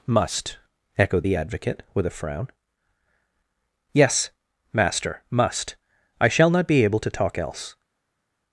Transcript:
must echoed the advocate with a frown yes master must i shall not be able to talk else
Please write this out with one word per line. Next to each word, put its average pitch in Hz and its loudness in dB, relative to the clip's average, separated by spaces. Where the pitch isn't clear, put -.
must - -2
echoed 95 2
the 95 0
advocate 85 -6
with 87 -2
a - -6
frown 78 -8
yes - 2
master 90 -2
must - -2
i 117 4
shall 165 4
not 175 2
be 143 4
able 104 2
to - -4
talk 92 -2
else - -10